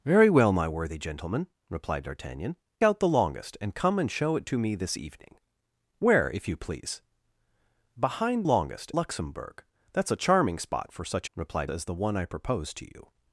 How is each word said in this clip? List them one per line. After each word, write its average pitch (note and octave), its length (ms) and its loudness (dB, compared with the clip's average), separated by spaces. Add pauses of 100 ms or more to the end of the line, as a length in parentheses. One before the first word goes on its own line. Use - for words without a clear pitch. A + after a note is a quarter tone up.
"Very G#3 280 6
well, A#2+ 200 8
my F2 160 4
worthy D#2+ 300 -4
gentleman," E2+ 500 -4 (220)
replied D2+ 340 -4
D'Artagnan, F2 520 -8 (280)
"out G#3+ 160 4
the G3 80 4
longest, A2 540 2
and G2+ 160 -4
come G3 200 2
and D3+ 140 0
show D#3 240 -2
it - 120 -4
to B2+ 120 -2
me A2 160 0
this F#2 220 -4
evening." - 400 -14 (600)
"Where, F3 320 4
if - 180 -4
you D#2+ 80 -2
please?" - 440 -10 (960)
"Behind A3 480 -2
longest F#2+ 500 0
Luxembourg; - 760 -6 (300)
that's - 180 -2
a G#2+ 40 2
charming D3 420 2
spot - 340 -6
for - 140 -10
such - 300 -4
replied D2+ 340 -4
as E2 160 -6
the F2+ 80 -6
one G#2 240 -2
I F2 80 -2
propose - 500 -6
to - 180 -14
you." - 200 -20 (180)